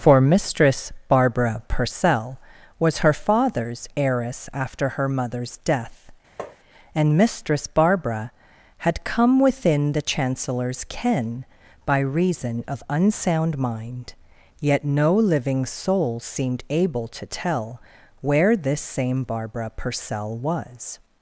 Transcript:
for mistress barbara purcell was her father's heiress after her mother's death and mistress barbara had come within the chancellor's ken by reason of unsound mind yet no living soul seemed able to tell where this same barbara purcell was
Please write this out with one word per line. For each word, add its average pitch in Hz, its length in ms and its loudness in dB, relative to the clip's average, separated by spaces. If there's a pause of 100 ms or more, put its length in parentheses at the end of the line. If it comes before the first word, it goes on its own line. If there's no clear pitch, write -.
for 143 180 8
mistress 143 720 2 (160)
barbara 123 600 2
purcell 127 760 0 (380)
was 165 260 2
her 151 80 8
father's 147 840 0
heiress 123 560 -2
after 135 380 -4
her 135 180 -2
mother's 123 500 -4
death 131 360 -2 (1000)
and 151 240 4
mistress 165 480 2
barbara 156 640 0 (560)
had - 180 0
come 247 360 4
within 151 540 2
the 147 80 0
chancellor's 127 840 -4
ken 127 600 -2 (440)
by 139 100 2
reason 139 720 0
of 139 200 -6
unsound 160 680 0
mind 123 560 -6 (460)
yet 143 260 0
no 147 300 2
living 135 500 2
soul 139 540 -2
seemed 127 500 -4
able 147 380 -2
to - 180 -12
tell 120 560 -6 (400)
where 156 340 4
this 147 260 -2
same 127 420 -2
barbara 113 520 -6
purcell 110 600 -6
was 123 640 -6 (220)